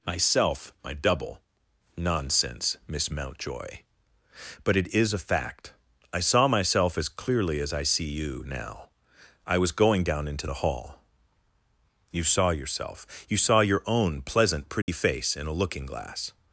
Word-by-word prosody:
"Myself - - +2
my 70 +3 -8
double." 75 - -1 0.5
"Nonsense, 75 -7 +1
Miss 75 +1 -2
Mountjoy." 70 -4 -8 0.8
"But 100 - +2
it 95 -2 +2
is 110 +1 +2
a 105 - -2
fact. 80 - -4 0.4
I 85 - -2
saw 120 +10 +6
myself 90 -7 +2
as 80 -2 -1
clearly 90 - -1
as 70 0 -3
I 75 - -3
see 75 +2 +2
you 75 -3 -6
now. - - -10 0.6
I 90 - +1
was 90 -1 +2
going 105 +1 +4
down 75 -4 -2
into 70 -1 -6
the - - -7
hall." - - -4 1.1
"You 85 - -3
saw 90 +3 +5
yourself! 75 -5 -6 0.2
You 105 - -1
saw 110 +2 +6
your 100 -2 +3
own 105 -11 +1
pleasant, 80 - +1
pretty - - -3
face - - 0
in 75 +2 -8
a 75 - -5
looking 85 -6 -3
glass." 65 - -8
85 Hz, 150 wpm, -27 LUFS, 75-100 Hz, 1.1 s, saw